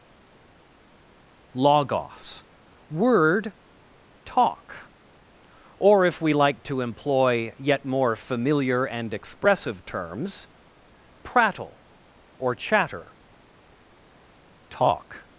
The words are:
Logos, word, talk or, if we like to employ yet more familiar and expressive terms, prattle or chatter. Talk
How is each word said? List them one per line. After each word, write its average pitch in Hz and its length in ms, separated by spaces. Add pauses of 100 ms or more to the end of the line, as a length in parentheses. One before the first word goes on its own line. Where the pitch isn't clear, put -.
(1500)
Logos, 127 880 (460)
word, 190 640 (720)
talk - 680 (880)
or, 196 280
if 170 120
we 156 140
like 143 300
to 135 180
employ 123 800
yet 139 260
more 131 300
familiar 127 720
and 113 280
expressive 120 720
terms, 98 600 (760)
prattle - 640 (540)
or 123 160
chatter. 147 640 (1500)
Talk - 580 (120)